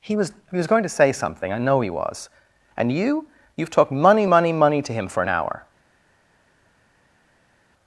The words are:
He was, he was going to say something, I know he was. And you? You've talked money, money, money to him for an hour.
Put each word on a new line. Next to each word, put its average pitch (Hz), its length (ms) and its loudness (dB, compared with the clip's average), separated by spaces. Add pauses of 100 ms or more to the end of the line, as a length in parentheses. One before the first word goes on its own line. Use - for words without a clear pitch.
He 214 140 -6
was, 208 180 -2 (180)
he 180 60 -6
was 170 100 -2
going 220 160 2
to 175 60 -6
say 139 220 4
something, 95 420 -6
I 107 40 -4
know 131 240 0
he 104 80 -2
was. - 400 -8 (480)
And 120 140 -2
you? 269 340 -2 (300)
You've 160 140 -8
talked - 220 2
money, 190 340 4
money, 170 280 2
money 147 300 2
to 120 100 -10
him 107 160 -4
for - 140 -4
an 92 60 -2
hour. 85 360 -4 (2250)